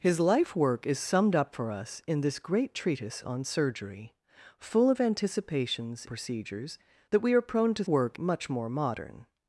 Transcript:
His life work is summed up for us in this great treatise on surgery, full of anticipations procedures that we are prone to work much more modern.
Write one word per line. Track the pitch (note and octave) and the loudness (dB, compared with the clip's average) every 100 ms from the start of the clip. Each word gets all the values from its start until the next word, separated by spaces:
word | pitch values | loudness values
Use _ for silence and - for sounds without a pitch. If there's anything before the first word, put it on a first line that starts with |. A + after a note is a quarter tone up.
His | F#3 E3 | 2 4
life | E3+ B3 F4 | 4 4 2
work | F3+ C3+ A#2+ C#3+ | 2 2 2 -2
is | C3+ | -2
summed | - F#3 G#3+ | 2 4 4
up | E3+ C#3 | 2 0
for | - A2+ | -4 -6
us | G2+ A#2 - - | -6 -8 -12 -2
in | D3+ | 0
this | C#3+ - | 0 -2
great | - G3 C4+ | -2 0 0
treatise | - F#3 C#3+ G#2 - | -2 -2 -2 -6 -8
on | - B2+ | -8 -6
surgery, | C3 - C#3+ A2+ G2+ G2 A2 _ _ - - _ | -4 0 0 -2 -12 -12 -16 _ _ -20 -20 _
full | - A3 B3+ | 0 4 4
of | C4 | 4
anticipations | A#3+ G#3 G3 - - C#3+ B2 - A#2 A#2 | 2 0 -2 -4 -4 -2 -2 -4 -6 -10
procedures | - A#2+ - A#2 G2+ G2 C#3+ - _ _ _ | -10 -10 -6 -6 -6 -10 -10 -14 _ _ _
that | G#3 | 2
we | A#3+ | 6
are | B3 | 4
prone | A#3+ A3+ A3+ | 4 0 2
to | G#3+ F#3+ | 0 2
work | D3 B2 - | 2 2 -2
much | F3 E3 - | -2 -2 -2
more | B2 A2+ | -4 -2
modern. | C3 C#3 A2 D2 - - _ | -2 -2 -2 -10 -16 -20 _